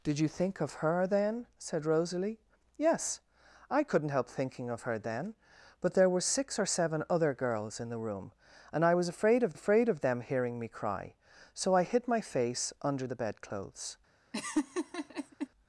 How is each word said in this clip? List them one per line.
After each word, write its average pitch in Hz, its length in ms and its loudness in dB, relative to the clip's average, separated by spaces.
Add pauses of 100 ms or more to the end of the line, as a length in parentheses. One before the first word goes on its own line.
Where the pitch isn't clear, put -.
'Did 147 160 0
you 156 80 4
think 180 340 -2
of 147 200 -4
her 170 240 2
then?' 208 400 0 (140)
said 151 260 -6
Rosalie. 175 540 0 (360)
'Yes; - 440 0 (500)
I 294 140 2
couldn't 147 340 2
help 123 100 0
thinking 131 400 -4
of 120 160 -4
her 117 140 -2
then; 117 380 -4 (440)
but 180 140 0
there 185 160 6
were 180 120 2
six - 360 -2
or 208 80 0
seven 160 420 0
other 160 280 2
girls 110 440 -2
in 117 100 -6
the 117 100 -6
room, 104 340 -6 (380)
and 156 120 2
I 170 120 6
was 175 120 2
afraid 220 360 4
of 180 140 -2
afraid 226 380 4
of 170 140 -2
them 123 180 2
hearing 120 400 -2
me 113 80 -6
cry, 92 480 -6 (360)
so 185 220 2
I 180 80 6
hid 233 240 0
my 233 140 2
face 123 600 -2
under 135 280 -2
the 120 80 -6
bedclothes. - 800 -8 (1700)